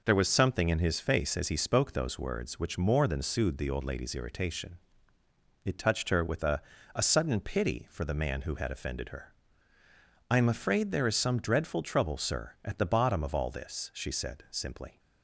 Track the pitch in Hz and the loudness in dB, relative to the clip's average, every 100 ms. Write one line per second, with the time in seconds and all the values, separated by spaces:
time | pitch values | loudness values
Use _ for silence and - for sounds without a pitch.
0 | - 98 95 - 131 - 85 80 85 - | 4 4 6 4 4 4 2 4 2 0
1 | - 135 - - 85 80 - 123 139 - | 0 0 0 -4 -2 -2 2 2 2 -2
2 | 65 - 65 58 60 - 85 - 92 131 | -4 -4 -4 -4 -8 -6 -6 0 4 4
3 | 139 71 - - 101 69 71 69 67 64 | 4 0 -2 0 0 0 -2 -2 -2 -6
4 | 62 69 58 - 90 - - 87 _ _ | -6 -6 -8 -6 -6 -6 -10 -16 _ _
5 | _ _ _ _ _ _ 101 90 110 110 | _ _ _ _ _ _ -6 0 0 0
6 | - 87 80 78 78 73 - - - - | 2 2 2 0 0 0 -4 -20 -10 -2
7 | - 156 165 120 - 196 185 60 - - | 2 2 2 0 0 -2 -2 -4 -10 -6
8 | 76 73 78 67 71 67 67 65 67 62 | -2 0 0 -2 -4 -4 -4 -6 -6 -6
9 | - - - _ _ _ _ _ _ - | -8 -10 -16 _ _ _ _ _ _ -20
10 | _ _ _ 123 120 117 - 202 208 170 | _ _ _ 4 4 2 0 0 2 0
11 | 120 - 131 120 - 123 160 170 - 143 | 0 0 0 0 2 0 0 -6 0 0
12 | 87 71 - 64 55 - - - 95 113 | 0 -2 -4 -4 -6 -10 -10 -2 2 4
13 | 127 87 71 73 62 65 - - - - | 4 2 0 -2 -2 -6 -10 -10 -10 -8
14 | - - 65 - - - - - 67 _ | -6 -6 -6 -10 -12 -8 -8 -10 -14 _
15 | _ _ | _ _